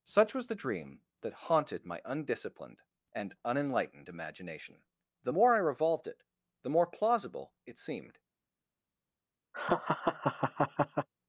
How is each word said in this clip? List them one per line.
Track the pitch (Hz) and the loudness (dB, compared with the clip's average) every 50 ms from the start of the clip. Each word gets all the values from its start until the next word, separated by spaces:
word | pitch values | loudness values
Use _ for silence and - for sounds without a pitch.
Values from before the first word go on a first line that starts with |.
| _ | _
Such | - - 202 220 220 - | 4 6 6 6 6 2
was | 262 240 | -6 -4
the | - 226 | -4 -8
dream | 202 - 135 104 85 73 69 67 - _ _ _ _ | -4 -2 -2 -2 -2 -4 -10 -16 -18 _ _ _ _
that | - 110 - - - | -10 -10 -8 -10 0
haunted | - 170 156 143 - 101 87 - | 2 2 2 4 0 -8 -8 -6
my | 87 85 - - | -8 -8 -8 -6
undisciplined | - 131 151 147 123 117 - - 98 _ - 73 60 - _ _ _ _ _ _ _ - | -6 -6 -6 -2 -2 -4 -4 -4 -10 _ -10 -16 -16 -16 _ _ _ _ _ _ _ -8
and | 113 104 95 - _ - | -6 -6 -6 -10 _ -4
unenlightened | 120 123 143 143 139 127 110 85 69 - 71 71 82 | -2 -2 0 0 2 0 0 0 0 -6 -18 -16 -14
imagination. | 87 85 80 78 80 - 92 87 80 73 - - - _ _ _ _ _ _ _ _ _ _ | -10 -10 -10 -10 -10 -10 -12 -10 -10 -12 -14 -18 -20 _ _ _ _ _ _ _ _ _ _
The | 120 | -2
more | 143 175 226 247 240 | 2 4 6 6 6
I | 214 185 151 | 6 4 2
revolved | 127 - 156 165 165 147 - | 2 2 2 2 2 0 -2
it, | 85 - _ _ _ _ _ _ _ _ _ | -10 -12 _ _ _ _ _ _ _ _ _
the | - 123 | -6 2
more | 147 165 175 | 4 4 4
plausible | 170 - - 214 226 240 220 - 107 - 67 69 - _ _ _ | 2 0 0 2 2 2 2 0 -6 -8 -10 -10 -12 _ _ _
it | - 113 - | -14 -12 -10
seemed. | - - 139 92 65 - - _ _ _ _ _ _ _ _ _ _ _ _ _ _ _ _ _ _ _ _ _ _ _ _ _ _ _ - - - - 170 - - - 151 - - - - - - - - - - - - - 143 - - - 147 - _ 151 - _ _ _ _ | -6 -6 -6 -8 -8 -14 -20 _ _ _ _ _ _ _ _ _ _ _ _ _ _ _ _ _ _ _ _ _ _ _ _ _ _ _ -10 -8 0 0 0 0 0 -2 -4 0 0 -2 -2 0 -2 -2 0 0 -2 -2 2 0 0 0 2 0 0 0 _ -4 -4 _ _ _ _